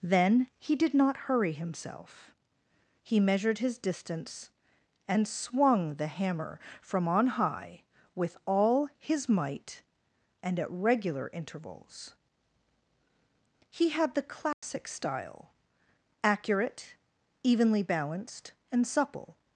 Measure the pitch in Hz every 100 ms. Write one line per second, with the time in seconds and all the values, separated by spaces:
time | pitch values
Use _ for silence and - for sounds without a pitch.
0 | 170 185 180 240 254 _ - 277 320 277
1 | 277 262 - 254 185 147 170 156 - -
2 | - - - _ _ _ _ _ _ _
3 | - 220 196 196 220 214 254 233 190 180
4 | - 165 - - - _ _ _ _ _
5 | - 196 214 - - 247 277 220 160 147
6 | 151 147 190 165 82 - - - - 190
7 | 170 180 247 226 175 90 92 - _ _
8 | _ - 175 - - 196 214 262 294 _
9 | - 302 262 196 139 143 - - _ _
10 | _ _ _ _ 185 175 156 175 208 240
11 | 190 139 123 170 151 160 156 78 - -
12 | - _ _ _ _ _ _ _ _ _
13 | _ _ _ _ _ _ _ - 330 302
14 | 311 285 277 - 302 294 - - - -
15 | 151 135 90 - - _ _ _ _ _
16 | _ _ 214 202 - 196 220 - - -
17 | _ _ _ _ 254 233 226 214 190 165
18 | 147 170 226 - - _ _ 240 240 294
19 | 294 - - - _